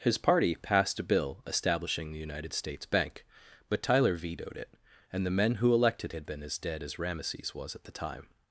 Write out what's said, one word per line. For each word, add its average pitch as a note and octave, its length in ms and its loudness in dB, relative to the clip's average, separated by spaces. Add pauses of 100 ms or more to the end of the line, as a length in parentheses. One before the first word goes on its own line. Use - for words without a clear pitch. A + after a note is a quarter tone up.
His A#2 160 2
party C#3 380 4
passed - 440 2
a G2+ 40 -4
bill E2 420 0
establishing E2 640 -2
the D#2 60 -8
United D#2 360 -8
States - 340 -6
Bank, E2 360 0 (460)
but - 140 0
Tyler B2 320 4
vetoed E2+ 420 -8
it, - 160 -12 (400)
and F#2 140 0
the F#2 100 2
men G#2+ 180 4
who A#2+ 200 4
elected A#2 380 2
had D#2 120 -8
been D2+ 160 -8
as D2 160 -8
dead D#2+ 240 -4
as D2 160 -8
Rameses - 560 -6
was C#2+ 220 -8
at - 80 -16
the - 80 -16
time. C#2+ 340 -8 (240)